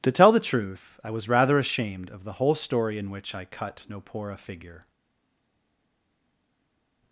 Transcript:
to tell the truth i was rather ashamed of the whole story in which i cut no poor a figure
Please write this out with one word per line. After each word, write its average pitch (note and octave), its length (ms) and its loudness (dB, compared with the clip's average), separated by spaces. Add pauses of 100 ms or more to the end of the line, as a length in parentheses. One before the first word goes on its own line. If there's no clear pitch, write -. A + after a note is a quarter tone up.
to C3 80 4
tell F#3+ 200 8
the A3+ 80 2
truth G2 640 -6
i A2 80 -10
was A2 180 -8
rather C3 300 4
ashamed G2+ 520 -4
of F#2+ 140 -18
the G2+ 100 -10
whole D3 220 2
story A2+ 420 -2
in G2+ 120 -6
which G2 260 -12
i F#2 80 -10
cut - 460 -12
no G2+ 100 -12
poor G#2 300 -12
a F#2+ 80 -12
figure E2+ 480 -18 (2250)